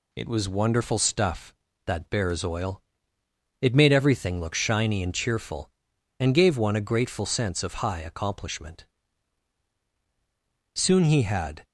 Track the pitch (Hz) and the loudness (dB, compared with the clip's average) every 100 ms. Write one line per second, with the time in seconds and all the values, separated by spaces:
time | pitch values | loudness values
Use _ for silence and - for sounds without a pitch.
0 | _ - 117 117 95 95 110 117 - 110 | _ -12 -4 -4 -2 0 2 2 0 -2
1 | - - 104 - - _ _ _ - 85 | 0 0 -2 -2 -14 _ _ _ -6 -6
2 | 82 104 92 85 90 85 95 98 _ _ | -4 -2 0 -2 -4 -4 -6 -8 _ _
3 | _ _ _ _ _ _ 135 127 151 139 | _ _ _ _ _ _ 2 6 6 6
4 | 143 123 92 87 82 - - 110 110 101 | 4 2 0 -4 -4 -4 0 0 2 0
5 | 90 - - 113 - 73 - _ _ _ | -2 -4 -2 -4 -4 -10 -12 _ _ _
6 | _ _ 127 135 185 135 107 107 104 113 | _ _ 2 6 4 4 0 0 0 -2
7 | 123 - 101 - 110 85 92 - 113 85 | -2 -4 -4 -2 -4 -4 -6 -4 -6 -6
8 | 80 - 101 104 - - 80 82 _ _ | -10 -6 -6 -4 -10 -10 -12 -18 _ _
9 | _ _ _ _ _ _ _ _ _ _ | _ _ _ _ _ _ _ _ _ _
10 | _ _ _ _ _ _ _ - - 185 | _ _ _ _ _ _ _ -4 2 4
11 | 160 151 98 98 76 78 _ | 4 4 2 -2 -4 -10 _